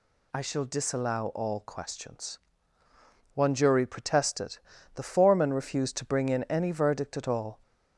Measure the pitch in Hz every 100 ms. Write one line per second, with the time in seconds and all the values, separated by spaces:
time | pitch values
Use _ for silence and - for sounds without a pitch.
0 | _ _ _ 135 135 151 131 143 143 127
1 | 120 113 110 - 110 104 - - 87 -
2 | - - - - _ _ _ _ _ _
3 | _ _ _ - 143 131 143 131 127 -
4 | - 151 - - 92 - _ - - -
5 | - - 190 190 147 135 - 139 131 -
6 | - 135 131 127 - 160 180 160 147 143
7 | 139 147 131 117 110 - _ _ _